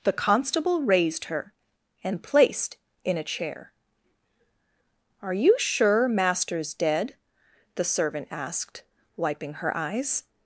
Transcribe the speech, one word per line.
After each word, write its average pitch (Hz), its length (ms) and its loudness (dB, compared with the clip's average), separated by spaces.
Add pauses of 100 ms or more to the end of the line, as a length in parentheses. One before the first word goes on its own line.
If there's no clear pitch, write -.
The 190 100 2
constable 302 680 0
raised 180 440 2
her 160 280 -6 (500)
and 185 200 -4
placed - 540 2 (260)
in 175 140 -2
a 156 60 -6
chair. - 500 -10 (1500)
"Are 190 120 -4
you 269 260 6
sure 220 480 2
master's 185 680 0
dead?" 165 420 0 (600)
the - 80 -2
servant 151 480 -2
asked, - 520 -8 (320)
wiping 151 400 -4
her 160 200 -4
eyes. 190 480 -4 (220)